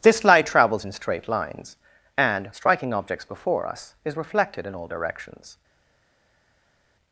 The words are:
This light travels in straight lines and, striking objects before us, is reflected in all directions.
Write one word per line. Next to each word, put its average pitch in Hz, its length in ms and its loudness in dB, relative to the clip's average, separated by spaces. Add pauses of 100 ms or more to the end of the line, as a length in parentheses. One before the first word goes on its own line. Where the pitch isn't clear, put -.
This 220 200 6
light 175 240 6
travels 110 360 4
in 98 120 -10
straight - 340 -6
lines - 480 -6 (400)
and, 104 360 0
striking 135 400 0
objects 95 320 -4
before - 420 -4
us, - 380 -12
is 151 140 -6
reflected 165 480 -4
in 98 100 -10
all 85 120 -10
directions. - 720 -10 (1500)